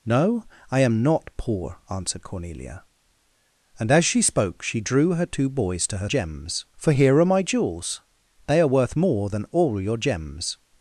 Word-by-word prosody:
"No, 185 - +1 0.3
I 130 - +2
am 115 -4 +3
not 155 +3 +1
poor," 95 -5 -6
answered 95 -3 -5
Cornelia, 85 -9 -13 0.9
and 115 +2 -2
as 160 +4 +7
she 240 +7 +3
spoke 100 - +1
she 115 - -3
drew 140 - +2
her 175 0 -1
two 140 -2 -2
boys 90 - -2
to 105 - -6
her 100 +2 -6
gems; 80 -4 -4
"for 160 - +2
here 140 +1 +5
are 170 - +7
my 190 +1 +3
jewels. 165 - -2 0.5
They 150 +4 +4
are 150 -6 +3
worth 130 -2 +2
more 150 - +1
than 105 0 -5
all 165 - +1
your 110 +4 -3
gems." 80 -6 -4
120 Hz, 180 wpm, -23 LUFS, -, 0.9 s, as